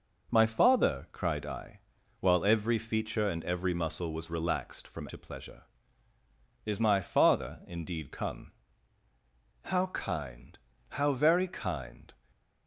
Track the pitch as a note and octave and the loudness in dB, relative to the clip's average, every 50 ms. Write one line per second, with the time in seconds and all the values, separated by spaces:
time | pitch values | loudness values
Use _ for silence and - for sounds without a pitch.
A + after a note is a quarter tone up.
0 | _ _ _ _ _ - A#2 A2+ A2+ A2 - - F3 B3 C4 A3 D3 F#2 C#2 C2 | _ _ _ _ _ 2 4 4 4 4 4 4 6 6 6 6 4 2 2 -2
1 | C#2+ _ - - - E2+ D#2 D2 C#2 D2 C2+ A1+ G1+ G1+ - - _ _ _ _ | -8 _ -10 -4 -2 0 0 -2 -4 -6 -6 -6 -8 -12 -18 -20 _ _ _ _
2 | _ _ _ _ - F#2 F2+ F2 E2 G2+ A2+ A2 G#2 A2+ A#2+ G#2+ A2 - A2+ A2 | _ _ _ _ 4 4 4 6 6 4 2 2 2 0 -2 -2 -2 -2 -2 -2
3 | G#2+ - - A2 G#2+ G2+ E2+ E2 D#2+ F2 F2+ E2+ F2+ F#2 E2+ E2+ E2 D#2+ - - | -2 0 -2 0 0 0 0 -2 -2 -2 -2 0 0 0 2 2 0 -2 -2 -2
4 | F2 E2 D#2+ D#2+ D#2+ - E2 E2 E2 F2 D#2+ C#2+ A#1+ - - - - - - E2 | -4 -2 -2 -4 -4 -4 -4 -2 0 0 0 -2 -4 -8 -14 -14 -14 -10 -8 -8
5 | D2+ C#2 - D2 - - C#2+ C2+ - - A1 A1+ - _ _ _ _ _ _ _ | -8 -8 -10 -12 -10 -10 -10 -10 -10 -12 -16 -18 -20 _ _ _ _ _ _ _
6 | _ _ _ _ _ _ _ _ _ _ _ _ _ G#2+ G#2 F#2+ A2+ G#2+ G2+ F#2+ | _ _ _ _ _ _ _ _ _ _ _ _ _ -4 -2 0 2 2 2 2
7 | F2+ - - C#3 D#3+ E3+ C3+ E2 C2 B1 D#2+ D2+ - - F2 E2+ E2 D2+ F2 D#2+ | 0 0 2 4 4 4 4 2 -2 -8 -8 -10 -10 -6 -6 -6 -4 -4 -4 -4
8 | D2 C#2 - - A2 F2 B1+ A1+ A1+ - _ _ _ _ _ _ _ _ _ _ | -6 -8 -8 -6 -4 -4 -4 -8 -14 -18 _ _ _ _ _ _ _ _ _ _
9 | _ _ _ _ _ _ _ _ _ _ _ _ _ - F#3 F3+ F#3+ F#3 - - | _ _ _ _ _ _ _ _ _ _ _ _ _ -2 0 0 0 -2 -4 -6
10 | - G#2+ F2 D#2 C#2+ B1+ A#1+ A#1+ B1 - - - _ _ _ _ _ _ - - | -2 -2 -2 -2 -2 -6 -10 -12 -16 -18 -20 -20 _ _ _ _ _ _ -4 0
11 | C#3+ D3 C#3 B2+ D3 D#3 E3+ F3+ F#3+ F3+ F#3 - - G2 D#2+ C#2 B1 A#1+ A#1 B1 | 2 2 2 4 4 4 6 4 2 -2 -4 -4 -2 -2 -2 -2 -6 -10 -14 -16
12 | C2 - - _ _ _ _ _ _ _ _ _ _ | -20 -20 -20 _ _ _ _ _ _ _ _ _ _